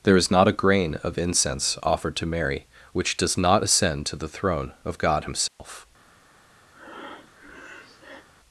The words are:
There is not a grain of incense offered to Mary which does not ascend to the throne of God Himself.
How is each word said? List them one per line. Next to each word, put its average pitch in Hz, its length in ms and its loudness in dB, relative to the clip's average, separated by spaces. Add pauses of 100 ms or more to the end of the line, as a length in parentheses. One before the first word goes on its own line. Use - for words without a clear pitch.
There 95 140 6
is 87 140 2
not 95 160 8
a 107 60 4
grain 95 500 2
of 87 160 -4
incense 80 640 -2
offered 80 320 0
to - 100 -6
Mary 80 400 -4 (280)
which - 220 -2
does - 220 0
not 92 280 4
ascend 78 440 0
to - 100 -6
the 78 120 -8
throne 78 440 -4 (140)
of - 120 -8
God 78 280 0
Himself. - 640 -8 (2750)